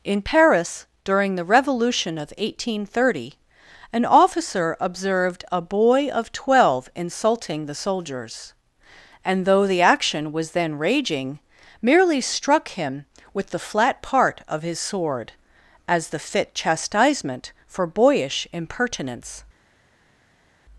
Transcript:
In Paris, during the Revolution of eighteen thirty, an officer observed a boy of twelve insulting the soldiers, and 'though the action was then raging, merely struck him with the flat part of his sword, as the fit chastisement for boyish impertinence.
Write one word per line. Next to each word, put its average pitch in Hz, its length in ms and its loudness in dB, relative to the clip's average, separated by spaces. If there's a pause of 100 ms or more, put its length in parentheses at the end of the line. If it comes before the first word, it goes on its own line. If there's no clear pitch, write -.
In 202 200 -2
Paris, 294 640 2 (160)
during 196 320 0
the 175 100 -4
Revolution 240 720 2
of 151 220 -10
eighteen 208 480 -6
thirty, 185 500 -2 (560)
an 233 100 0
officer 285 760 2
observed 185 720 -2
a 180 80 -2
boy 233 480 2
of - 240 -6
twelve 185 640 2
insulting 175 720 -4
the 147 100 -10
soldiers, 143 800 -8 (720)
and 185 200 -2
'though 196 220 4
the 180 140 2
action 170 500 2
was 160 200 -6
then 160 260 -2
raging, 156 600 -2 (420)
merely 311 400 4
struck - 480 0
him 143 340 -6 (300)
with 196 160 -6
the 170 100 -6
flat 226 420 -2
part 220 460 0
of 156 140 -6
his 165 180 -6
sword, 151 540 -6 (520)
as 170 260 -2
the 151 80 -6
fit - 340 -2
chastisement 180 1000 0 (160)
for 185 180 -4
boyish 196 680 0
impertinence. 156 920 -8 (1400)